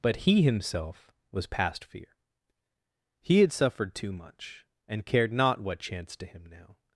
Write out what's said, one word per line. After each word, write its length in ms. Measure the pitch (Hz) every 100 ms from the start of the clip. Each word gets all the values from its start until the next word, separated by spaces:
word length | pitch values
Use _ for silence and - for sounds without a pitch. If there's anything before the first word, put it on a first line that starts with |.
But 160 | 120 113
he 240 | - 208
himself 720 | 147 110 - 87 80 - _ _ _
was 160 | 98 -
past 380 | - 90 -
fear. 300 | - - 85 _ _ _ _ _ _ _ _ _ _ _
He 180 | - 190
had 140 | 190
suffered 400 | - 135 - 98
too 180 | - 104
much 540 | 92 80 _ - - _ _ _
and 180 | 110
cared 260 | - 123 113
not 300 | 120 131 -
what 180 | 98 90
chanced 400 | - 90 90 -
to 40 |
him 200 | 95 90
now. 320 | 85 82 80 _ _